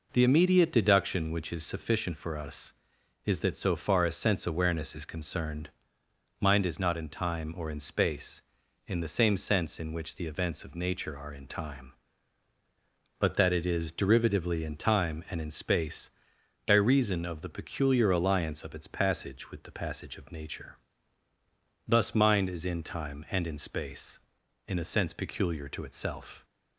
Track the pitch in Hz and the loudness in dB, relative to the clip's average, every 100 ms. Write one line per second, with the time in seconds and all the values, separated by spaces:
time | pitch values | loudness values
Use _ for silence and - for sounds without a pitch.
0 | _ 123 123 147 185 185 160 117 98 98 | _ 4 6 6 6 6 6 4 8 6
1 | - 92 80 82 - 85 - 78 - 113 | 6 -2 0 -2 -4 -6 -4 -6 -2 -2
2 | - 78 85 76 71 - - _ _ _ | 0 -6 -6 -6 -6 -8 -12 _ _ _
3 | _ _ - 87 98 - - 85 - 95 | _ _ -2 2 0 0 0 0 2 2
4 | 87 - 113 98 - 80 90 82 73 78 | 2 2 0 2 0 0 2 0 -4 -8
5 | - 82 78 87 78 76 76 _ _ _ | -8 -6 -4 -4 -4 -6 -10 _ _ _
6 | _ _ _ _ 98 101 92 82 92 85 | _ _ _ _ 4 4 2 0 0 0
7 | 80 - 87 82 78 90 80 76 - - | -6 -4 -2 -2 -4 -6 -6 -4 -4 0
8 | 90 73 - - _ _ _ _ - 90 | 0 0 -10 -14 _ _ _ _ -6 -4
9 | 82 - 113 98 - 98 85 - 80 82 | -2 2 2 2 2 0 0 -4 -6 -4
10 | 80 - 82 76 90 80 76 82 90 90 | -6 -6 -6 -2 -2 -2 -8 -4 -4 -2
11 | - 71 73 71 69 - 78 69 67 _ | -6 -8 -10 -12 -8 -8 -6 -10 -16 _
12 | _ _ _ _ _ _ _ _ _ _ | _ _ _ _ _ _ _ _ _ _
13 | _ _ 98 - 92 90 87 85 82 - | _ _ 0 2 2 2 0 0 -2 0
14 | 95 113 113 95 85 85 80 76 - 107 | 4 6 6 2 0 -2 -2 -2 0 2
15 | 85 78 - 85 78 - - 95 80 - | 0 -4 -6 -6 -4 -6 0 0 0 -6
16 | - _ _ _ _ _ - 104 104 139 | -10 _ _ _ _ _ 4 4 6 4
17 | 110 87 85 80 82 - 85 - 135 127 | 2 -2 -2 -6 -8 -8 -10 0 2 4
18 | 107 87 92 95 80 76 78 78 - - | 4 4 4 2 0 -4 -8 -10 -12 0
19 | 98 90 71 69 - 76 - - 80 - | 2 2 -4 -10 -12 -12 -12 -6 -6 -6
20 | 71 - 67 82 78 - - - _ _ | -10 -14 -10 -10 -8 -10 -14 -20 _ _
21 | _ _ _ _ _ _ _ _ - 113 | _ _ _ _ _ _ _ _ 2 2
22 | 101 110 107 104 95 87 90 85 80 85 | 4 4 4 4 0 -2 -2 -2 -4 -6
23 | 73 71 78 95 85 76 - 87 71 69 | -6 -8 -4 -2 -2 -4 -6 -6 -6 -8
24 | - - _ _ _ _ - 90 82 107 | -12 -14 _ _ _ _ -4 -2 0 0
25 | 85 - 98 - 90 78 71 - 71 - | 0 -4 -8 -2 -2 -2 -6 -8 -6 -4
26 | - 69 - - _ _ _ | -4 -6 -12 -18 _ _ _